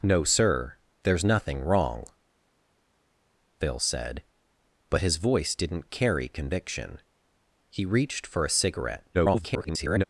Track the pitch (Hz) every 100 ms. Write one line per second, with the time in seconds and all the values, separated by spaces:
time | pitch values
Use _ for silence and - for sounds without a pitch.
0 | 98 92 - - 110 65 62 - _ _
1 | 98 90 101 110 - 69 69 98 69 57
2 | - _ _ _ _ _ _ _ _ _
3 | _ _ _ _ _ _ 73 62 - 65
4 | 60 62 _ _ _ _ _ _ _ -
5 | 92 80 110 123 76 - 82 85 - -
6 | 123 76 64 - 69 90 - - 50 -
7 | _ _ _ _ _ _ _ - 92 113
8 | 143 - - 87 76 - 95 - 60 -
9 | _ 90 85 90 82 - - 82 - 92